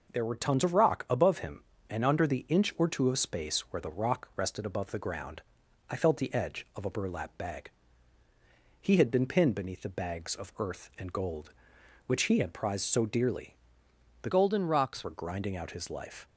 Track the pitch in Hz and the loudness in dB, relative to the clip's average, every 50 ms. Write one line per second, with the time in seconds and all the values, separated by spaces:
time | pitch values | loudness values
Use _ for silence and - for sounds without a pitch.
0 | _ _ - 120 117 113 120 - - - 135 131 180 175 175 190 226 - - - | _ _ -4 -4 -2 -2 -4 -2 0 2 2 4 2 4 6 6 6 6 4 0
1 | - - 123 123 165 190 165 - - 76 71 - - _ _ _ _ - 107 110 | -2 -2 4 6 6 4 4 2 -6 -8 -10 -12 -18 _ _ _ _ -8 -4 2
2 | 120 135 151 156 160 143 139 127 - - 151 185 208 - - - 165 165 - - | 2 2 4 4 4 2 2 -2 0 2 2 2 2 2 2 0 0 0 2 2
3 | 131 127 127 123 - - - 87 78 76 - - - _ - 85 82 82 78 92 | 2 2 2 0 -2 -4 -4 -6 -4 -2 -4 -4 -4 _ -8 -6 -6 -6 -4 -2
4 | 107 120 127 - - - _ - 95 92 - - 101 104 87 98 98 - - 104 | 0 0 0 -2 -4 -10 _ -4 -4 -4 -4 -6 -8 -4 -4 -4 -6 -4 -8 -6
5 | - 101 78 76 73 69 78 - - _ _ _ _ _ _ _ _ - - - | -6 -6 -6 -6 -8 -10 -12 -16 -18 _ _ _ _ _ _ _ _ -10 -4 2
6 | - 160 151 - - - - 123 92 73 - - - _ _ - 95 95 - 107 | 2 2 2 2 -2 -2 -2 -2 -2 -2 -6 -12 -14 _ _ -8 -8 -6 -4 -4
7 | 95 92 87 80 78 - _ - 87 87 78 76 - - _ _ _ _ _ _ | -4 -4 -4 -6 -8 -10 _ -10 -8 -8 -8 -10 -14 -16 _ _ _ _ _ _
8 | _ _ _ _ _ _ _ _ _ _ _ _ _ _ _ _ - - 202 175 | _ _ _ _ _ _ _ _ _ _ _ _ _ _ _ _ 2 4 6 6
9 | 147 117 120 123 127 127 - 190 170 135 101 104 92 92 92 - - 98 92 - | 6 6 4 0 0 4 4 4 4 4 2 0 -6 -8 -10 -8 -8 -8 -6 -4
10 | 92 87 85 85 82 - - - 104 - _ - 110 92 87 - - - - - | -4 -4 -6 -6 -8 -10 -10 -10 -10 -14 _ -6 -6 -6 -6 -10 -14 -20 -14 -12
11 | 95 90 - 101 95 90 82 76 76 - - _ - - - - - - - - | -10 -6 -4 -4 -4 -4 -4 -8 -12 -16 -20 _ -20 -20 -20 -20 -20 -20 -20 -20
12 | _ - 131 - - - 220 220 110 85 - - - 104 101 101 - - - 123 | _ -2 0 0 2 2 2 2 2 -2 -4 -4 -2 -2 -2 -2 -2 0 0 0
13 | 113 107 - 120 123 127 95 - - - _ _ _ _ _ _ _ _ _ _ | 0 2 0 0 2 2 0 -2 -8 -12 _ _ _ _ _ _ _ _ _ _
14 | _ _ _ - - 123 - 185 196 196 214 202 185 165 160 147 135 131 - - | _ _ _ -10 -4 2 4 4 4 4 2 0 0 2 2 2 2 0 -2 -10
15 | - 92 - - - 85 92 98 98 101 95 87 82 82 - 87 - - 78 69 | -10 -10 -8 -6 -6 -6 -4 -4 -4 -4 -4 -4 -6 -8 -8 -10 -8 -8 -8 -8
16 | 73 - - - - _ _ | -8 -10 -14 -18 -20 _ _